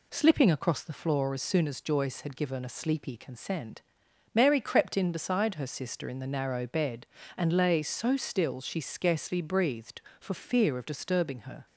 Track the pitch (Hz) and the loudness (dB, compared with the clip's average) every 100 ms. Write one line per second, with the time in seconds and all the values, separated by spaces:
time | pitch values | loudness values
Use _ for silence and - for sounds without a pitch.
0 | _ - 302 - 233 151 - 151 - - | _ 4 4 8 6 6 2 0 -6 -4
1 | 165 147 135 135 - 180 151 131 - 147 | 0 2 2 -2 0 2 2 -2 0 0
2 | 139 - 147 131 139 131 123 - 160 156 | 0 -4 -10 -4 -4 -4 -8 -6 -2 -2
3 | - 120 - 123 - 175 113 - _ _ | -2 -10 -12 -14 -4 -4 -4 -12 _ _
4 | _ _ _ 220 277 285 - 247 - - | _ _ _ 4 6 4 4 2 4 0
5 | 185 165 - 185 220 160 131 - 131 - | 0 -2 -2 0 0 -2 -6 -6 -8 -6
6 | 127 131 131 139 135 127 123 160 147 120 | -8 -6 -4 -2 -2 -2 -2 -2 -2 -4
7 | - - - - 165 175 180 165 151 - | -14 -20 -16 0 2 4 4 2 0 -2
8 | 240 269 - - 156 127 - 165 - - | 0 0 -2 0 0 -2 -4 -6 -6 -2
9 | 180 160 - 180 156 185 170 117 113 - | 0 0 -2 -4 0 0 0 -2 -10 -18
10 | - - - 190 - 247 190 127 123 147 | -20 -20 -8 -8 0 2 4 0 -6 -10
11 | - 180 156 127 131 117 - | -2 0 0 -4 -10 -14 -16